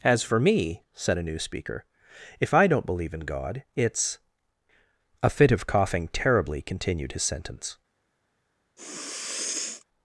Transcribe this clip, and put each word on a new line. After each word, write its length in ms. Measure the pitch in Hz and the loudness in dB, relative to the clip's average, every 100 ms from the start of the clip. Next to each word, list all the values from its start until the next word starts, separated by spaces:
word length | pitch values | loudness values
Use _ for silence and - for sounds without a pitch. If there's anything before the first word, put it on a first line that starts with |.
"As 200 | 127 120 | 4 2
for 160 | - 113 | 4 4
me," 440 | 160 214 82 - _ | 4 4 0 -6 _
said 240 | - - 87 | -4 0 0
a 60 | |
new 140 | 82 80 | -2 -6
speaker, 480 | - - - 55 _ _ _ - - - | -6 -8 -8 -10 _ _ _ -20 -20 -6
"if 140 | 131 | 2
I 140 | 151 196 | 6 6
don't 180 | 135 | 4
believe 280 | - 90 82 | 0 -4 -4
in 80 | 82 | -6
God, 420 | 76 69 67 123 - | -6 -4 -4 -8 -6
it's" 440 | - 117 - - - _ _ _ _ _ _ _ _ _ _ | 0 0 0 -4 -6 _ _ _ _ _ _ _ _ _ _
A 60 | 120 | -2
fit 220 | - 143 | 6 6
of 160 | 101 - | 6 2
coughing 400 | 101 95 90 80 | 0 2 -2 -4
terribly 540 | - 135 117 76 73 | -2 2 2 2 -6
continued 500 | - 92 - 85 65 | -6 -4 -2 -2 -4
his 120 | - | -4
sentence. 540 | - - - - - - _ _ _ _ _ _ _ _ _ _ - - - - - - - - - - _ _ | -4 -4 -10 -10 -12 -12 _ _ _ _ _ _ _ _ _ _ -16 -12 -10 -10 -8 -6 -4 -4 -6 -10 _ _